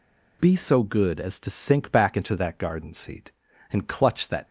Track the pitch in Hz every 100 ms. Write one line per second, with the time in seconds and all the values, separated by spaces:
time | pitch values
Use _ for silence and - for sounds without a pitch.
0 | _ _ _ _ 175 185 - 131 104 110
1 | 95 78 90 - - - - 143 - 117
2 | 101 104 - 90 87 - 85 80 80 82
3 | - - - _ _ _ _ 104 - -
4 | 131 - - 90 -